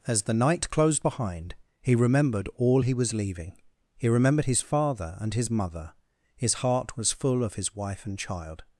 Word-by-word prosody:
As 115 Hz, -5 st, +2 dB
the 115 Hz, -, -2 dB
night 150 Hz, +10 st, +2 dB
closed 155 Hz, -2 st, +3 dB
behind 90 Hz, -, -4 dB, 0.3 s
he 125 Hz, -, +3 dB
remembered 120 Hz, -4 st, +2 dB
all 125 Hz, +1 st, +4 dB
he 130 Hz, +1 st, +1 dB
was 125 Hz, -3 st, 0 dB
leaving: 95 Hz, -4 st, -6 dB, 0.4 s
he 120 Hz, -, -2 dB
remembered 135 Hz, +5 st, +4 dB
his 125 Hz, -5 st, +3 dB
father 135 Hz, -, -2 dB
and 110 Hz, 0 st, -5 dB
his 115 Hz, +1 st, -1 dB
mother; 85 Hz, -8 st, -4 dB, 0.4 s
his 115 Hz, -3 st, +2 dB
heart 125 Hz, -1 st, -2 dB
was 110 Hz, -3 st, +3 dB
full 130 Hz, -4 st, 0 dB
of 115 Hz, -, -3 dB
his 100 Hz, -5 st, -3 dB
wife 100 Hz, -1 st, -8 dB
and 100 Hz, -1 st, -8 dB
child. 80 Hz, -6 st, -9 dB
115 Hz, 185 wpm, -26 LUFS, 100-130 Hz, 0.4 s, all